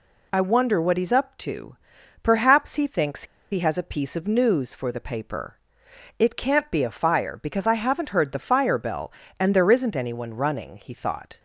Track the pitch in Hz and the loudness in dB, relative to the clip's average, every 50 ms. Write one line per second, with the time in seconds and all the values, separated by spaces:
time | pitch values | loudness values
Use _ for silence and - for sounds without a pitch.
0 | _ _ _ _ _ _ - 190 185 185 220 247 247 247 214 170 165 175 175 180 | _ _ _ _ _ _ -2 -2 0 2 2 2 2 2 0 2 2 2 0 0
1 | 185 170 240 262 269 - _ - - 147 101 65 55 - - _ _ _ _ - | 0 2 2 2 2 0 _ -10 -8 -8 -8 -8 -10 -14 -18 _ _ _ _ -20
2 | - - _ - - - 226 220 220 262 277 294 - - - - 294 277 - 185 | -20 -20 _ -4 2 2 2 4 6 6 6 6 4 0 -2 -2 -2 0 0 0
3 | 151 147 143 - - - _ _ _ _ 202 180 175 160 151 175 170 _ - 151 | 0 0 -2 -8 -12 -12 _ _ _ _ -4 0 0 0 0 0 -4 _ -4 -4
4 | 139 131 - 165 160 196 214 240 254 240 190 147 127 - - - - 123 117 123 | -4 -2 -4 -4 -2 0 2 2 4 4 2 2 0 -4 -8 -6 -6 -4 -4 -6
5 | _ - 123 113 107 _ 101 76 50 - - _ _ _ _ _ _ _ - - | _ -6 -8 -8 -6 _ -8 -8 -8 -10 -14 _ _ _ _ _ _ _ -20 -20
6 | - - _ _ 220 233 - - - 262 285 294 294 - - 156 131 113 - - | -20 -20 _ _ 0 0 0 -2 -2 0 0 0 0 0 -2 -2 -2 -2 -2 0
7 | - 165 170 139 101 80 67 - - 147 - 196 185 226 226 220 214 254 269 330 | 2 2 2 2 0 -2 -8 -8 -8 -4 -4 -2 0 0 0 0 0 -2 -2 -2
8 | 320 - - 185 156 139 - 135 - - 247 269 277 220 147 113 - 117 95 71 | -4 -2 0 0 0 0 -2 -8 0 0 2 2 2 2 0 0 -2 -4 -6 -6
9 | 73 - - - - - _ _ 190 190 196 190 175 185 233 247 262 233 - 139 | -8 -10 -14 -20 -20 -20 _ _ 0 2 4 4 6 6 6 4 4 -2 -2 -4
10 | 123 120 117 117 120 117 110 113 135 151 147 120 80 67 87 104 - - 120 - | -4 -4 -6 -6 -8 -8 -4 -2 -2 -2 -2 -4 -8 -12 -16 -18 -14 -16 -14 -6
11 | - 110 78 - - _ - _ | -4 -4 -4 -4 -10 _ -18 _